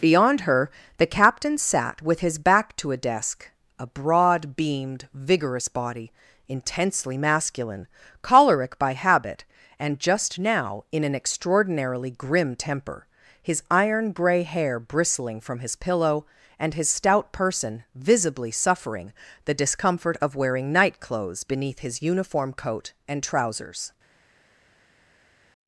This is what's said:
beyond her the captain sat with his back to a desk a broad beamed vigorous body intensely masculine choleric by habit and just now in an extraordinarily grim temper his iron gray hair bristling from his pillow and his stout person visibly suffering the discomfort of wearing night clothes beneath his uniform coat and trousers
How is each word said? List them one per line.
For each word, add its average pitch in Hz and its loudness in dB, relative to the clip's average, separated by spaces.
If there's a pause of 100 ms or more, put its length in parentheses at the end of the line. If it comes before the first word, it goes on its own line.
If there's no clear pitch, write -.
beyond 196 6
her 135 2 (260)
the 165 4
captain 247 2
sat - -2
with 160 0
his 160 -2
back 196 4
to 143 -4
a 127 -2
desk 117 -6 (260)
a 127 -8
broad 160 2
beamed 135 -4
vigorous 135 -2
body 120 -6 (360)
intensely 135 -2
masculine 131 -2 (380)
choleric 233 6
by 135 2
habit 131 2 (320)
and 147 -4
just - 0
now 156 -2
in 156 0
an 143 0
extraordinarily 139 -2
grim 135 0
temper - -8 (380)
his 160 -2
iron 214 2
gray 175 2
hair 151 -2
bristling 120 -2
from 120 -8
his 123 -8
pillow 165 0 (320)
and 156 -2
his 151 -2
stout 202 2
person 120 -2 (100)
visibly 139 0
suffering 110 -2 (320)
the 147 0
discomfort 165 0
of 143 -2
wearing 131 0
night 185 2
clothes 98 -6
beneath 135 -4
his 120 -8
uniform 156 -2
coat - -8 (140)
and 156 -6
trousers - -4 (1700)